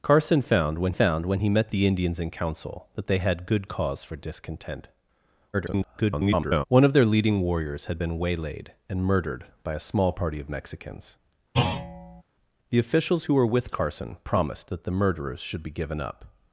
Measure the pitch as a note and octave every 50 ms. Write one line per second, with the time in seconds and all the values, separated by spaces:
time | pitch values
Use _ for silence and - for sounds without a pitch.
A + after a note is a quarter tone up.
0 | - - C#3+ D#3 D3+ - E3+ D3 A#2+ - A#2 F#2 D#2 D2+ D#2 E2 F2 F#2 F2+ -
1 | - F2+ D#2+ D#2+ E2 F2+ G2 F#2+ G#2+ G#2 G2+ G#2+ A2 - - F#2+ G2 G2 G2 F2+
2 | F2+ E2+ E2+ E2+ E2+ E2 - - F2 E2 D#2+ - - - - - - _ _ -
3 | F#2+ - G2 F#2 F2 G2 F2 E2 F2+ - A2+ G#2 G2 - - - E2+ C#2+ C#2 -
4 | - - D#2+ D2 - D#2+ D#2 - - - D#2+ - - - C#2+ C2 - - _ _
5 | _ _ _ _ _ _ _ _ _ _ - G2+ E2 - - G2 F#2+ _ _ -
6 | A2 G#2 G2+ D2 F#2 G2+ G2+ F2 D2+ - D2+ D2+ C#2 _ B2+ B2+ C#3 C#3 C#3 D3
7 | A#2+ A2 G#2+ A2 G#2+ A2 G#2 G2 F2+ F2 F2 E2 D#2 D2 C#2+ D2 - - F2 E2
8 | E2+ E2+ E2 E2 F2 F2 F2 E2 D#2+ D2 - - - - _ _ _ - G2 F#2
9 | F#2 F#2+ G2 F#2+ D#2 D#2 C2 B1 - - _ _ _ E2 D#2 D2+ - - - G#2
10 | F#2+ F2+ E2+ - F2 E2 D2+ D2+ C#2+ C#2+ C#2+ C2+ - - - - - - - -
11 | - - - _ _ _ _ _ _ _ _ - - F2+ - - - - - -
12 | - - - - _ _ _ _ _ _ _ _ _ _ A#2+ A#2 A#2 - - D#3+
13 | D#3 - F3 E3 - - C#3+ C#3 B2 A2+ A#2 B2 - - - - E2 D2+ - -
14 | C2 A#1 - - _ - - F#2+ E2 C#2 A1 - - - F2+ E2+ _ F2+ F2+ F#2+
15 | G2+ G2 E2+ - C#2+ C2+ B1 - - - - F2 D#2 E2 D2+ - D#2+ D2 D#2 D2+
16 | C#2 G#1 - _ - - _ _ _ _